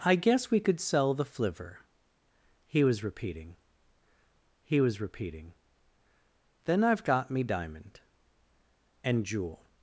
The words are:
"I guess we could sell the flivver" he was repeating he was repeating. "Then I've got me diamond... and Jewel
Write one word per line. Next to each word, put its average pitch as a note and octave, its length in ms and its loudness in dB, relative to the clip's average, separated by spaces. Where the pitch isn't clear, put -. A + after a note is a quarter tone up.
"I F#3 120 4
guess A3+ 340 2
we A3 100 4
could F#3 200 2
sell C#3 340 2
the C#3 120 -2
flivver" F#2 560 -4
he D3 160 2
was A#2 200 2
repeating F2 520 -8
he D3 160 0
was A2+ 200 2
repeating. E2+ 520 -10
"Then F#3+ 220 2
I've A#3 180 0
got C3 260 0
me C3 140 -2
diamond... F2 560 -6
and A#2+ 220 0
Jewel G2 420 -6